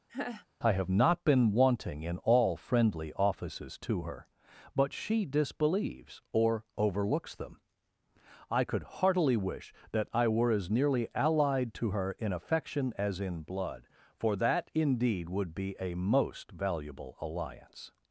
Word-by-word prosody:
I 115 -3 +5
have 95 0 -1
not 160 - +4
been 125 -8 +5
wanting 120 - +2
in 85 +1 -3
all 115 -5 +4
friendly 90 -7 +1
offices 100 -1 -2
to - - -2
her; - - -9 0.5
but 135 +1 +3
she 220 -1 -1
disbelieves 150 - -1
or 115 -1 +2
overlooks 100 0 0
them. - - -11 0.9
I - - +3
could - - -3
heartily 180 -10 +2
wish 95 -3 -5 0.2
that 110 -1 0
I 120 0 +3
were 115 +2 +3
as 100 -5 0
nearly 125 +1 +2
allied 140 -6 +2
to 115 -4 -2
her 95 -1 -2
in 110 -4 -3
affection 130 - -2
as 100 -1 -2
in 90 -4 -4
blood; 95 +4 -6 0.3
for 110 -2 +1
that 115 - +1
indeed 125 - +1
would 95 -2 -3
be 95 +2 -5
a 95 -2 -4
most 100 +5 0
valuable 85 -6 -5
alliance." - - -8
110 Hz, 145 wpm, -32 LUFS, 95-130 Hz, 0.9 s, I